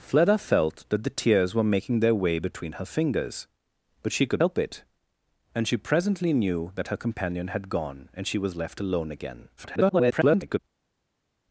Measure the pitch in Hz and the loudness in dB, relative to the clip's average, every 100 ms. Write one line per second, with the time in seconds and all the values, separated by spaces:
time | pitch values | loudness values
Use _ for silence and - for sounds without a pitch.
0 | - 139 175 208 - 95 80 - - 107 | 2 4 4 2 2 2 2 -2 -4 -2
1 | 110 - 120 104 90 113 107 98 - 117 | -2 -2 4 4 4 0 2 0 0 2
2 | 113 110 90 82 90 - 82 76 92 - | 2 4 2 0 -2 -6 -10 -8 -6 -2
3 | 160 92 62 - - _ _ _ _ _ | 0 -2 -4 -8 -16 _ _ _ _ _
4 | 110 - 135 95 180 - 73 - _ _ | -6 0 0 2 0 0 -4 -8 _ _
5 | _ _ _ _ _ 117 113 113 - 156 | _ _ _ _ _ -4 -2 -4 0 0
6 | 190 190 175 139 98 87 85 95 90 104 | 0 -2 0 2 2 0 -4 -6 -6 -4
7 | 120 - 90 87 92 104 98 92 76 69 | -4 -4 -4 -4 -4 -6 -4 -4 -4 -10
8 | 69 - 104 104 95 85 82 - 98 90 | -14 -10 -6 -2 -2 -4 -8 -6 -2 -2
9 | 80 73 71 60 58 - - - 190 254 | -2 -8 -10 -12 -20 -20 -8 2 4 4
10 | 247 - 139 185 - - _ _ _ _ | 2 4 4 4 0 -6 _ _ _ _
11 | _ _ _ _ _ | _ _ _ _ _